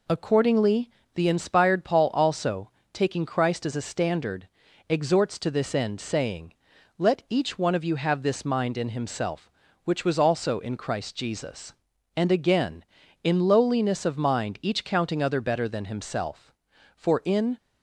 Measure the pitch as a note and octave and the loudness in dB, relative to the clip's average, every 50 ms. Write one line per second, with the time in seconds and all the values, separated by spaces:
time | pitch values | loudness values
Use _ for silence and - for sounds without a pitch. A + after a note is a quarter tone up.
0 | _ - E3 - - - A3 A3 A3+ A#3+ A3+ A3 G#3+ G#3 G#3 A#3 A#3+ _ _ _ | _ -2 -4 -4 0 2 4 4 6 6 4 4 4 4 2 2 -2 _ _ _
1 | _ _ _ E3+ F3 E3+ E3+ E3+ - - - F3+ F3+ F#3 F#3+ F3+ - - E3+ E3 | _ _ _ 0 2 2 2 0 -2 2 4 4 4 4 4 0 0 2 4 4
2 | D#3 - - - D#3 D#3+ D3+ - - C3 G2+ F#2+ G2+ _ _ _ _ _ - - | 4 4 2 2 2 2 2 0 -4 -4 -4 -4 -8 _ _ _ _ _ -2 -2
3 | G3 F#3 - F3 E3 - - - E3 E3+ F3 - - D#3 C#3 D3 - - - - | -2 0 0 -4 -4 -2 0 2 2 2 0 -2 -6 -4 -4 -4 -8 -6 -2 -2
4 | E3+ E3+ F3 E3+ C3 G#2+ F#2+ F#2 F#2 _ _ _ _ _ _ _ _ _ D#3+ D#3 | 0 0 0 -2 -4 -4 -8 -8 -12 _ _ _ _ _ _ _ _ _ -2 -2
5 | D3+ C3 F3 G3 G#3 G3+ - - - E3 C#3 C#3+ C3 - - C#3+ B2 G#2+ G#2 G2 | 0 2 2 2 2 2 -4 -4 -4 -2 -2 -2 -2 0 -2 -2 -2 -2 -4 -8
6 | - - - D3+ C3 A2+ F#2+ E2 D#2+ E2 _ _ _ _ _ _ _ _ _ - | -6 -2 0 0 0 0 -4 -8 -10 -16 _ _ _ _ _ _ _ _ _ 0
7 | E3+ G#3 C#4 - _ _ G#3+ C4+ C4+ - - - F3+ F3 F3+ F3 D#3 E3 D#3+ C#3 | 2 2 2 0 _ _ -2 -2 -2 -2 -4 -2 0 0 0 0 -2 -2 -4 -2
8 | C#3 D#3 D3+ C#3 C3+ C#3+ C3+ - - C#3+ C3+ C3 B2+ B2 B2 B2 A#2 A#2+ A2+ B2 | 0 0 -2 0 0 -4 -4 -2 -4 -2 -2 -2 -2 -2 -4 -4 -6 -4 -4 -6
9 | A#2 A2 - - A#2 F#2 D#2+ - _ _ _ _ _ _ _ _ _ E3+ F3 - | -8 -8 -6 -6 -4 -6 -6 -10 _ _ _ _ _ _ _ _ _ -4 -4 0
10 | - F#3 D#3 D#3 D3 D#3+ E3+ - - D3+ A#2+ G2+ - A#2+ B2 - - - A#2 G#2+ | 0 -2 2 4 4 4 4 2 -2 -4 -4 -2 -4 -6 -8 -6 -4 -6 -4 -4
11 | G2+ - - - B2 A#2 A2 - - - - - - - - _ _ _ _ _ | -6 -10 -10 -6 -6 -6 -6 -6 -8 -14 -14 -16 -18 -20 -20 _ _ _ _ _
12 | _ _ _ D#3+ F3 F3+ F#3 F3+ C#3+ F3 F#3 F3+ C3+ E2+ D#2 E2+ _ _ _ _ | _ _ _ -2 2 2 2 2 4 2 2 2 0 -2 -6 -14 _ _ _ _
13 | - _ _ _ - E3+ E3+ F3+ F3+ F#3+ G3 A3 B3 B3 A#3+ A#3+ G#3+ G3+ F#3+ - | -20 _ _ _ 0 2 2 4 4 6 6 6 6 4 2 2 2 0 0 0
14 | - F3 C#3 C#3+ D3+ C#3 C3+ A#2+ A2 G#2 G2+ - - F#3+ G#3 - - - G3+ F3+ | -2 -4 -2 0 0 2 2 2 0 -4 -6 -6 -4 -4 -4 -4 -4 -2 0 0
15 | E3+ - D#3+ D3+ C#3+ C#3 C#3+ C3+ A2+ B2 A#2 A#2 A#2+ A2 A2 G#2+ G2+ F#2+ A2 G#2 | 0 0 0 -2 0 0 0 -2 0 -2 -2 -2 -2 -4 -4 -6 -6 -6 -8 -8
16 | - - - A2+ F2+ D2+ - _ _ _ _ _ _ _ _ _ - _ _ _ | -8 -6 -4 -4 -4 -4 -8 _ _ _ _ _ _ _ _ _ -20 _ _ _
17 | - E3+ D#3 - _ F3 G3 G#3 A3 A#3+ B3 - _ _ _ _ | 0 0 0 2 _ 0 0 0 0 -2 -4 -6 _ _ _ _